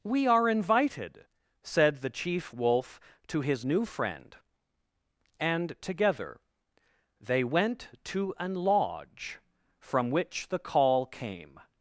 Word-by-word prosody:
"We 260 +5 +1
are 230 -1 +6
invited," 225 +5 +1 0.4
said 150 -3 +4
the 135 0 -5
chief 175 0 -5
Wolf 120 +1 0 0.3
to 155 - -2
his 135 -3 -2
new 170 - +1
friend, 90 - -6 1.0
and 165 0 -1
together 190 +1 -1 0.8
they 125 +1 +1
went 180 - 0 0.2
to 195 0 -3
an 185 +2 -4
lodge 195 +3 -1 0.4
from 125 -2 -1
which 170 +4 -2
the 185 - -2
call 130 -5 +3
came. 95 - -12
165 Hz, 115 wpm, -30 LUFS, 130-195 Hz, 1.0 s, are